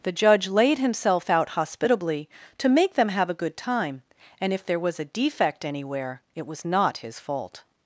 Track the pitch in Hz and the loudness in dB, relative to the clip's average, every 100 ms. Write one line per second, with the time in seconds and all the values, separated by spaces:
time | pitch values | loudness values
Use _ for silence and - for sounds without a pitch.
0 | 185 175 214 208 190 196 254 285 262 214 | -6 2 6 6 4 2 4 2 0 0
1 | 214 180 - 165 156 - 156 - 185 233 | 0 0 2 2 2 -4 -6 -2 0 2
2 | 165 151 151 - - - 269 269 381 - | 0 -4 -8 -20 -20 -2 2 4 2 2
3 | 220 196 180 170 165 - - 240 160 135 | 0 0 -2 -2 -4 -6 -4 -2 -2 -6
4 | _ _ - _ 190 190 - 170 175 165 | _ _ -20 _ -2 -2 -2 -2 -2 -4
5 | 151 220 285 - 165 - 151 143 139 139 | -8 -2 -4 2 0 0 -8 -6 -6 -6
6 | 131 131 _ - 143 156 170 185 180 - | -6 -8 _ -12 -10 -8 -2 2 0 -2
7 | 117 - - 139 104 - _ _ | -14 -14 -8 -6 -8 -14 _ _